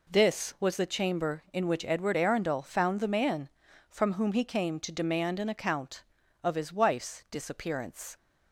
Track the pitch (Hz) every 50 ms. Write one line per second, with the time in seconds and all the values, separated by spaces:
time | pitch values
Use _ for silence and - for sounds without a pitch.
0 | _ - 175 196 214 190 - - - - - _ 196 185 180 - 185 - - -
1 | 196 185 180 170 165 151 151 156 _ _ - 185 185 170 170 165 - - 160 170
2 | 185 208 185 160 170 196 233 233 190 170 147 131 135 - - 202 180 180 190 202
3 | 220 208 202 208 254 285 196 151 143 - _ _ _ - - - _ _ - -
4 | 214 208 185 185 220 208 190 240 247 - - 220 180 165 160 156 - - 165 175
5 | 165 165 165 165 170 175 180 190 208 214 214 - - 196 160 147 131 - - -
6 | _ _ _ _ _ _ _ _ - 175 160 160 151 151 175 196 226 208 139 123
7 | - - - - - _ - 151 - - - - - 170 151 131 117 85 - -
8 | - - - _ _ _ _ _ _ _